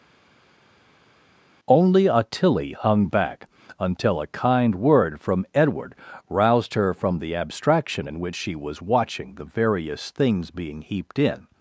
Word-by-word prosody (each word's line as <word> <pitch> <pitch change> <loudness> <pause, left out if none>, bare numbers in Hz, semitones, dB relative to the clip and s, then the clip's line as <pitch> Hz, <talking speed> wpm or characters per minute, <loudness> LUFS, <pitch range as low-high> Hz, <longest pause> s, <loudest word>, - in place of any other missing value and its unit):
Only 185 +7 +6
Ottilie 115 - +1
hung 105 -3 +2
back; - - -2 0.3
until 90 -1 -1
a - - -7
kind 125 -4 +1
word 90 - +3
from 95 +1 -2
Edward - - +1 0.4
roused 115 +3 +2
her 95 -4 +1
from 90 -4 -2
the 80 +1 -6
abstraction 85 -3 -1
in 80 +4 -10
which 90 -1 -6
she 95 +1 -6
was 75 0 -10
watching - - -2
the - - -13
various 100 -10 -2
things 105 - -1
being 80 -4 -10
heaped 95 +3 -8
in. - - 0
95 Hz, 135 wpm, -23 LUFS, 85-115 Hz, 0.4 s, Only